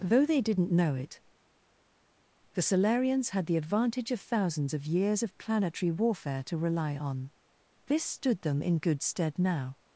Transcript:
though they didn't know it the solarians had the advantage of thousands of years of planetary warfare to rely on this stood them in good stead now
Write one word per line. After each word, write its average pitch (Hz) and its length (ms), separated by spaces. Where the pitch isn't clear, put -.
though 233 220
they 302 160
didn't 185 300
know 170 240
it - 260
the 180 80
solarians 240 680
had 190 160
the 165 120
advantage 220 540
of 233 80
thousands 170 520
of 143 140
years 196 360
of 220 140
planetary 190 560
warfare 165 520
to - 120
rely 160 400
on 135 360
this 311 160
stood - 380
them 143 220
in 170 160
good 156 240
stead - 360
now 156 380